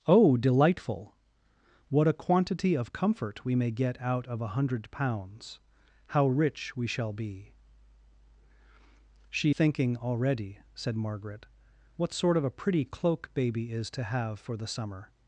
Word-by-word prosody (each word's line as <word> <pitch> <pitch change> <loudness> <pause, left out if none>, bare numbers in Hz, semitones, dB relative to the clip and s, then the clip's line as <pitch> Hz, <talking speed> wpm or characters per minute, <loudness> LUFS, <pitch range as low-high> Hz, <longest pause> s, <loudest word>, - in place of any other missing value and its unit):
"Oh, 180 - +9
delightful! 135 +8 +3 0.8
What 150 +3 +5
a 160 - +6
quantity 185 +1 +2
of 120 -5 -3
comfort 155 - -2
we 125 - 0
may 125 -1 +2
get 125 +2 -2
out 125 0 -1
of 120 -2 -6
a 115 - -3
hundred 125 -1 -2
pounds! 110 -6 -5 0.5
How 145 -2 +4
rich 140 +1 0
we 120 -2 -3
shall 110 -1 -3
be!" 105 -2 -9 1.8
"She 150 -2 +2
thinking 145 -5 +2
already," 120 -4 -2 0.2
said 120 -2 -4
Margaret, 105 -1 -7 0.5
"what 170 0 -2
sort 175 -2 +3
of 160 - +1
a 135 - 0
pretty 170 -4 0
cloak 170 +4 -2
baby 120 -4 -2
is 115 -2 -4
to 130 - -5
have 110 -3 -4
for 120 +2 -7
the 110 0 -8
summer." 105 -5 -7
125 Hz, 150 wpm, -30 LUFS, 110-150 Hz, 1.8 s, Oh